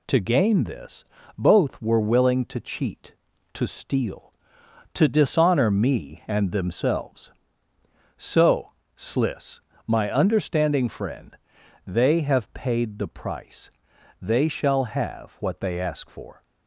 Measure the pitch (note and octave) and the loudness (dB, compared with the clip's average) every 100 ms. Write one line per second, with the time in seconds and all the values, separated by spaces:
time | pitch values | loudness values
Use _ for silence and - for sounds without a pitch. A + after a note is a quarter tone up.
0 | - B2 G2 A#2+ G#3 G3+ F2+ B1 A#1+ - | 0 0 2 2 4 2 0 -6 -14 -18
1 | _ - - - B2 C#3+ D3 - A2 A2+ | _ -20 -20 0 4 4 4 -4 0 0
2 | G#2+ A#2+ B2+ B2+ A#2+ B2 - - B2+ - | 2 2 2 0 -2 -8 -10 -6 -6 -6
3 | - _ _ _ _ - A#2+ - - C#3 | -20 _ _ _ _ -6 -6 -6 -4 -2
4 | A2+ - - _ _ _ _ - - - | -2 -6 -16 _ _ _ _ -20 -18 2
5 | D3+ C#3 C#3+ - E3+ E3+ A2+ G2+ B2 B2 | 2 4 2 4 4 4 2 4 2 0
6 | C#2+ D#2 - G#2+ G2 G2 F2+ - C3 E2 | -4 -14 -4 0 0 0 -2 -2 -2 -2
7 | - - - _ _ _ _ _ _ _ | -6 -18 -20 _ _ _ _ _ _ _
8 | _ _ - E3+ E3 F2 - _ _ - | _ _ -2 4 4 4 -2 _ _ -14
9 | - C3 G#2+ - - - _ _ - A2+ | -6 -2 -2 -4 -16 -20 _ _ -2 0
10 | G#2 A#2 F#3+ A3 - D#3 D3+ C#3+ A#2+ - | 2 2 2 2 0 0 2 2 -2 -4
11 | F#2+ A#1 - - _ _ - _ - G2+ | -8 -8 -16 -20 _ _ -20 _ -4 0
12 | C3 E3+ C#3+ C3+ - - C3 A#2+ A#2 G#2 | 2 2 2 0 -2 -8 -2 0 -2 -4
13 | G2 - G#2+ D2 - - - _ _ _ | -8 -6 -8 -8 -12 -20 -20 _ _ _
14 | - _ F#2 A#2 D#3 - C#3+ C#3 A#2 C#3+ | -20 _ -2 0 0 0 0 0 -2 -4
15 | G2 A1 A1 _ G2 F2+ F#2+ F2 F2+ D#2 | -4 -8 -18 _ -6 -4 -4 -2 -4 -6
16 | - - A#1+ - _ _ | -14 -16 -16 -18 _ _